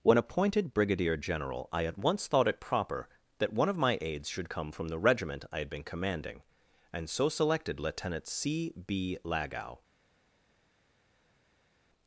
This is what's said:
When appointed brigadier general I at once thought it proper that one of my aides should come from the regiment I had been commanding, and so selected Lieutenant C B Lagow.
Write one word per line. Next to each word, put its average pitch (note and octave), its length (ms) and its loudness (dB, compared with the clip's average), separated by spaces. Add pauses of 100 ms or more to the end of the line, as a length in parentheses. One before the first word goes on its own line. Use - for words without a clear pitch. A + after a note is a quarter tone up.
When A2+ 140 10
appointed F#3+ 560 2
brigadier F2+ 420 4
general C#2+ 560 -4
I E2+ 140 0
at E2 140 -4
once E3+ 280 0
thought C3 200 4
it A2 120 0
proper F#2 480 -2 (300)
that G#2 160 0
one C#3 160 2
of G3 80 -2
my C3 240 2
aides D2+ 280 -4
should F2+ 200 -6
come D2+ 220 -4
from D#2+ 160 -6
the D#2+ 100 -4
regiment F2+ 540 2
I D#2 80 -4
had D2 100 -4
been D2 140 -8
commanding, E2 580 -4 (500)
and E2 160 -6
so C#3 220 0
selected D#3 500 -2
Lieutenant D#2 480 -4
C D#3+ 460 -4 (140)
B F#2 360 -2
Lagow. C2 540 -4 (2250)